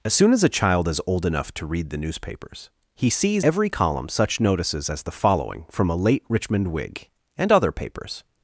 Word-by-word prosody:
As 110 Hz, 0 st, +2 dB
soon 210 Hz, +6 st, +7 dB
as 250 Hz, -7 st, +3 dB
a 165 Hz, -, +6 dB
child 90 Hz, -7 st, +2 dB
is 80 Hz, -3 st, -1 dB
old 90 Hz, 0 st, -1 dB
enough 80 Hz, -5 st, -3 dB
to -, -, -8 dB
read 80 Hz, -1 st, -5 dB
the 75 Hz, -, -6 dB
newspapers, 80 Hz, +2 st, -10 dB, 0.2 s
he 125 Hz, -, +1 dB
sees 195 Hz, -, +1 dB
every 205 Hz, +7 st, +3 dB
column 75 Hz, -, -1 dB
such -, -, 0 dB
notices 90 Hz, -8 st, 0 dB
as -, -, -6 dB
the -, -, -8 dB
following 80 Hz, -, 0 dB
from 95 Hz, -3 st, -1 dB
a 85 Hz, -, -2 dB
late 110 Hz, +9 st, +2 dB
Richmond 105 Hz, -4 st, -1 dB
Whig, 80 Hz, -3 st, -8 dB, 0.3 s
and -, -, 0 dB
other -, -, +5 dB
papers. -, -, -10 dB
90 Hz, 205 wpm, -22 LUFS, 80-115 Hz, 0.3 s, soon